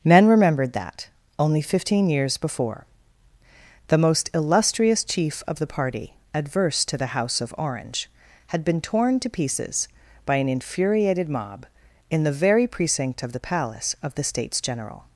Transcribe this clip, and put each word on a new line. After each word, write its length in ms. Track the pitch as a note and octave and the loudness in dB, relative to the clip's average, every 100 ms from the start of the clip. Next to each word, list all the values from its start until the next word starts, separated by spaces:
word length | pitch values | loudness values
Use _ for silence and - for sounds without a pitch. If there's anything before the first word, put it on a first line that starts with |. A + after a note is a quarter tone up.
Men 220 | D#3+ F3 | 8 8
remembered 480 | G#3+ A3 F#3 C#3+ C3 | 10 8 6 4 -2
that, 340 | G#2 F2+ - - _ _ - | -4 -8 -12 -20 _ _ -2
only 240 | D3+ D#3 | 2 2
fifteen 480 | D3 F#3 - G3+ F#3+ | 0 -2 0 2 2
years 280 | D3 C3+ - | 2 0 -2
before, 500 | D#3 - A#2+ G#2 - _ _ _ _ _ _ - - _ - | -4 -2 -4 -4 -16 _ _ _ _ _ _ -20 -20 _ 0
the 80 | D#3+ | 4
most 320 | D#3+ D#3+ - | 4 2 -2
illustrious 720 | E3 D3+ F#3 G#3+ - A3 A3+ | -2 2 2 2 2 2 2
chief 400 | - - D#3 - - | -2 -2 -2 -4 -8
of 120 | D#3 | -6
the 80 | D3+ | -6
party 480 | - C3 A#2+ - _ _ | -4 -4 -4 -12 _ _
adverse 520 | D3+ C#3+ F#3+ F3+ - | -6 -2 -2 0 0
to 120 | - C3+ | -4 -4
the 100 | C3 | -4
House 340 | C3+ A#2+ - | -4 -2 -4
of 120 | A#2 - | -6 -6
Orange 520 | D3+ A#2+ A2+ A#2+ - _ - - _ | -6 -6 -8 -10 -10 _ -20 -20 _
had 160 | E3+ | -2
been 180 | D#3+ E3 | 0 -2
torn 380 | - A3 A#3+ B3+ | 0 0 2 0
to 100 | A#3+ | -2
pieces 580 | - C#3 - - - - _ - - | -4 -2 -2 -4 -6 -8 _ -20 -12
by 120 | - C#3 | -2 0
an 120 | C3+ | 2
infuriated 800 | C3 - - F#3+ G#3+ G3+ F3+ E3+ | -2 -4 -2 2 2 2 0 -2
mob 360 | C3+ G2+ G2 B2 _ _ _ _ | -4 -6 -14 -18 _ _ _ _
in 140 | D#3+ | 0
the 80 | D3+ | 0
very 360 | C#3+ F#3+ A3 A#3+ | 2 4 4 2
precinct 540 | - E3+ - C3 B2+ | -2 -2 0 -4 -4
of 100 | B2 | -8
the 80 | B2 | -8
palace 560 | - F3+ B2 A2 - - | -4 -4 -4 -6 -8 -6
of 140 | C#3+ | -6
the 80 | - | -6
States 360 | C#3+ - A#2 - | -4 -4 -4 -4
General. 460 | - A#2 G#2+ - - | -4 -6 -8 -14 -20